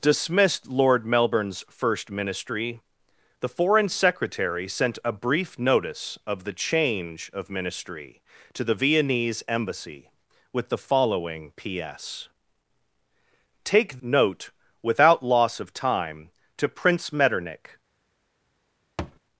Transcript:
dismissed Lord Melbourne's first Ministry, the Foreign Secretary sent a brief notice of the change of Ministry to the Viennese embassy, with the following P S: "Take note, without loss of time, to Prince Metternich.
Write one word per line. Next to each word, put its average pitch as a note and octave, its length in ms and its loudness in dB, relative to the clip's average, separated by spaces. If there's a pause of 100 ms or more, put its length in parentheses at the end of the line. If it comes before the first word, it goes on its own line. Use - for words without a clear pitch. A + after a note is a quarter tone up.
dismissed E3 640 2
Lord C3 380 4
Melbourne's A2+ 640 2
first A2 420 -2
Ministry, G#2 720 -6 (580)
the B2 100 -4
Foreign G3+ 400 2
Secretary F#2+ 760 0
sent A#2+ 380 -2
a A#2+ 60 0
brief C3+ 460 -4
notice A2 680 0
of G2 180 -6
the G2 100 -6
change G2 800 -2
of F#2+ 160 -8
Ministry F2+ 720 -8 (320)
to - 100 -4
the A2 120 2
Viennese C3 720 0
embassy, F#2 600 -4 (420)
with B2 180 -4
the A#2 80 -2
following F2 800 -2
P F#2 240 -8
S: - 500 -12 (1300)
"Take F#3+ 380 2
note, B2 480 2 (320)
without E3+ 420 6
loss A#2+ 360 2
of G2 120 -8
time, E2 580 -4 (280)
to C#3+ 100 0
Prince - 460 0
Metternich. G#2+ 640 0 (1600)